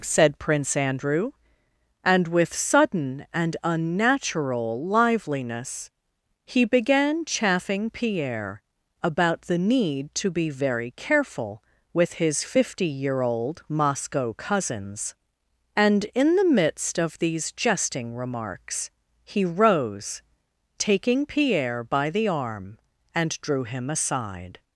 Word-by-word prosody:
said 150 -1 +4
Prince 150 -4 0
Andrew, 145 - 0 0.7
and 185 -1 +5
with 170 -1 +2
sudden 170 - +2
and 165 -1 -1
unnatural 165 - 0
liveliness 150 - 0 0.6
he 250 -2 +3
began 275 +7 +3
chaffing 200 - 0
Pierre 130 - -4 0.4
about 170 0 +1
the 175 -2 -1
need 175 - 0
to 200 - 0
be 165 -3 -2
very 130 -4 -2
careful 125 - -1 0.3
with 175 0 +2
his 155 -4 +1
fifty 245 -7 +1
year 135 -3 -2
old 120 +4 -2
Moscow 140 -5 -1
cousins, 110 - -4 0.6
and 210 0 +5
in 290 +7 +5
the 390 -2 +5
midst 185 - +2
of 165 -2 -2
these 165 -2 -1
jesting 140 - -1
remarks 120 -3 -6 0.3
he 200 -2 -1
rose, 165 - +2 0.6
taking 245 +7 +2
Pierre 145 - 0
by 140 +5 0
the 215 +6 0
arm, 115 - -5 0.4
and 165 -2 -1
drew 140 -3 -1
him 125 +2 -7
aside. 105 - -3
160 Hz, 110 wpm, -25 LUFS, 130-205 Hz, 0.7 s, and